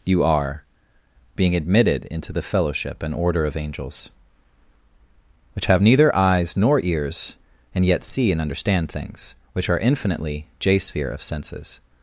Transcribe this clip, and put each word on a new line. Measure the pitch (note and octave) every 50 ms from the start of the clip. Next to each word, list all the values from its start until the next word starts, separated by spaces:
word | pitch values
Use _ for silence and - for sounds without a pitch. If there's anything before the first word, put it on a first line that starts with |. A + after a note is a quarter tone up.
| _
You | F#2 F#2 F2 D2
are: | E2 D#2+ D2 C#2+ C#2 C#2+ D2 _ _ _ _ _ _ _ _ _ _ _ _ _ _ _
being | - F#2 F2+ F2+
admitted | F2 D2+ E2 F#2+ A2+ A#2 F#2+ D2 B1+ -
into | - D#2 E2 - - D2
the | E2
fellowship | D2 - - G2 E2+ D2 D2 - - D2 - - -
and | D#2 D2+
order | D2+ E2+ F2 E2 E2 D#2
of | D2+ D2
Angels | D#2 D2+ D2+ C#2+ - C#2+ C2 - - - - _ _ _ _ _ _ _ _ _ _ _ _ _ _ _ _ _ _ _ _ _ _ _ _ _ _ _ _ _
Which | G2 -
have | - F#2+ F2+
neither | G2 G#2+ B2+ C3+ D3+ D3 -
eyes | F#2+ F#2+ F#2+ F#2 F2+ F2 E2 -
nor | G2 G#2 C3 D3 C3+
ears, | - F2+ E2+ D#2 D2 C#2+ C#2+ - - - - _ _ _ _ _ _ _ -
and | F#2 F#2
yet | F2+ G2+ - -
see | - - C3+ B2+ G#2
and | E2+ D#2+
understand | D#2 D2+ C#2 - - G#2 G2 F2+ E2 D2+
things, | - D#2 - - - - - - - _ _ _
which | _ F#2 F2+ -
are | F2
infinitely | - F2+ A#2+ C#3+ - - G2+ E2+ - D#2+ D#2 D2 D2 - _ _ _
'"J | - F#2+ G2 F#2+
sphere | - - - D#2 C#2+ B1+
of | G#1+ -
senses. | - - - D2+ D2 - - - - - - - _ _ _ _